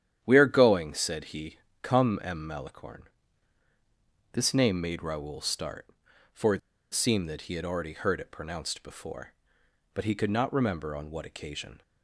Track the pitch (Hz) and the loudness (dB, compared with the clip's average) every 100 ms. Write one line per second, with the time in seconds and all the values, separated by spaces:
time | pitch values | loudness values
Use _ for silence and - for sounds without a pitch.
0 | _ _ - 135 139 - 123 95 78 - | _ _ 8 8 8 8 8 6 0 -4
1 | - 80 73 78 78 - _ _ - 127 | -4 -4 -8 -10 -10 -14 _ _ 2 4
2 | 123 101 90 85 78 73 67 - - - | 4 0 -4 -8 -8 -10 -10 -14 -18 -18
3 | - _ _ _ _ _ _ _ _ _ | -20 _ _ _ _ _ _ _ _ _
4 | _ _ _ - - 135 123 90 85 85 | _ _ _ -2 0 2 2 2 -4 -4
5 | 80 78 73 67 - - 76 - - _ | -6 -6 -6 -8 -6 -4 -6 -10 -18 _
6 | _ _ _ - 110 95 _ _ _ - | _ _ _ 0 2 2 _ _ _ -2
7 | - 107 82 78 - 85 87 90 80 78 | 2 2 0 -8 -6 -6 -4 -4 -6 -4
8 | 101 87 - - 82 - - - - - | -2 -2 -6 -12 -10 -8 -6 -8 -10 -14
9 | - - - _ _ _ _ _ _ - | -12 -12 -14 _ _ _ _ _ _ -6
10 | 98 104 107 107 131 139 117 85 76 73 | -4 0 0 0 0 2 0 0 -6 -8
11 | 76 78 73 - 78 73 - 55 _ _ | -8 -10 -12 -12 -10 -10 -12 -18 _ _